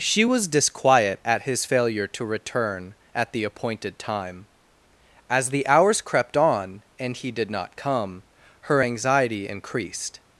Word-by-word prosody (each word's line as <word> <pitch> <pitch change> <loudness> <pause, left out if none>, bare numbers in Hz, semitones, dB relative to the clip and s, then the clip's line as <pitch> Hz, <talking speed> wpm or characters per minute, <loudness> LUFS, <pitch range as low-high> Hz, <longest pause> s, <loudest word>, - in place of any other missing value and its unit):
She 215 +1 +4
was 240 -4 +2
disquiet 130 - +4
at 115 -3 +2
his 130 0 -1
failure 115 -5 +1
to 120 - -8
return 110 -3 -4 0.2
at 120 -1 -1
the 115 - -3
appointed 110 +1 -6
time. 95 -2 -7 0.8
As 130 +1 +2
the 140 0 -1
hours 175 +10 +6
crept 120 +3 -1
on 100 -9 +1 0.2
and 125 -1 -5
he 125 0 -7
did 115 -2 -4
not 100 -4 -6
come, 105 -10 -4 0.4
her 145 -2 +2
anxiety 120 -4 +1
increased. 100 -2 -7
120 Hz, 145 wpm, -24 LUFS, 105-135 Hz, 0.8 s, hours